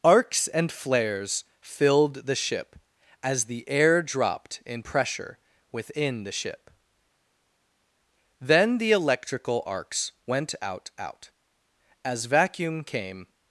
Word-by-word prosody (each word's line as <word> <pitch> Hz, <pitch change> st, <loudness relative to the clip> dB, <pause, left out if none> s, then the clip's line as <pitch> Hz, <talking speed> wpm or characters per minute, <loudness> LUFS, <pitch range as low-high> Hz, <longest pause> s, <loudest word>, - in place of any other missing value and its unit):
Arcs -, -, +6 dB
and 165 Hz, 0 st, 0 dB
flares 110 Hz, -7 st, -1 dB, 0.2 s
filled 145 Hz, -1 st, +3 dB
the 135 Hz, -, 0 dB
ship 125 Hz, -, -3 dB, 0.5 s
as 130 Hz, -2 st, +1 dB
the 120 Hz, 0 st, -9 dB
air 155 Hz, +4 st, +6 dB
dropped 140 Hz, -5 st, -3 dB
in 120 Hz, -1 st, -8 dB
pressure 110 Hz, -, -2 dB, 0.3 s
within 125 Hz, 0 st, -4 dB
the 100 Hz, -, -9 dB
ship, -, -, -7 dB, 1.7 s
then 180 Hz, -, +6 dB
the 225 Hz, -2 st, +1 dB
electrical 135 Hz, -, +1 dB
arcs 95 Hz, -4 st, -4 dB
went 135 Hz, +5 st, -2 dB
out -, -, -8 dB
out -, -, -12 dB, 0.7 s
as 120 Hz, -2 st, -3 dB
vacuum 160 Hz, +1 st, +2 dB
came. 95 Hz, -7 st, -7 dB
135 Hz, 110 wpm, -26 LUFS, 120-155 Hz, 1.7 s, Arcs